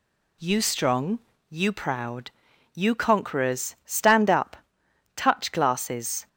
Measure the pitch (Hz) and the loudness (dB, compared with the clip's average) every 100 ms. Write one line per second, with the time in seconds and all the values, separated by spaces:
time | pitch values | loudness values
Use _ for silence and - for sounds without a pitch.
0 | _ _ _ _ 165 208 214 - 139 127 | _ _ _ _ -2 0 0 0 0 2
1 | 147 233 _ _ _ 160 202 202 151 127 | -2 -6 _ _ _ -4 -4 -2 -4 -4
2 | 120 123 123 _ _ _ _ - 202 233 | -6 -10 -14 _ _ _ _ -2 -2 0
3 | - 208 - 143 127 127 - - - - | 2 2 2 0 0 -2 -8 -12 -8 2
4 | 220 220 208 165 - - _ _ _ _ | 6 6 6 2 0 -12 _ _ _ _
5 | _ - 202 - - 170 139 123 - 120 | _ -2 0 0 -4 0 0 0 -6 -8
6 | 117 - - | -6 -8 -10